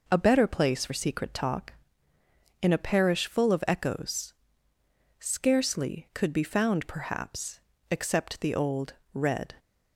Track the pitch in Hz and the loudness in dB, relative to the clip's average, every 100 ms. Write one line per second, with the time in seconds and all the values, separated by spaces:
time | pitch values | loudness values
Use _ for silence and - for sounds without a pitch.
0 | _ 180 208 269 220 - 143 131 - 135 | _ 4 6 6 4 2 0 2 -4 -4
1 | 151 - - - 131 131 - - _ _ | -4 -4 -8 -4 -4 -4 -8 -20 _ _
2 | _ _ _ _ _ _ 180 165 - 196 | _ _ _ _ _ _ 2 2 2 4
3 | 190 175 - - 233 175 - 180 135 - | 4 2 -2 2 2 2 0 -2 -2 -4
4 | - - - _ _ _ _ _ _ _ | -6 -8 -10 _ _ _ _ _ _ _
5 | _ _ - - 262 262 262 - 139 160 | _ _ -8 0 2 2 0 -2 -4 -6
6 | - - 175 151 151 202 226 180 - 156 | -14 -4 -2 0 -2 0 0 0 -2 -10
7 | 139 - - - - - _ _ _ 170 | -6 -8 -8 -10 -12 -14 _ _ _ -6
8 | - 165 - - 156 - 143 135 135 - | 0 -2 -2 -6 -4 -2 -2 -2 -6 -12
9 | _ 139 143 127 - - _ _ _ | _ -4 -2 -2 -6 -14 _ _ _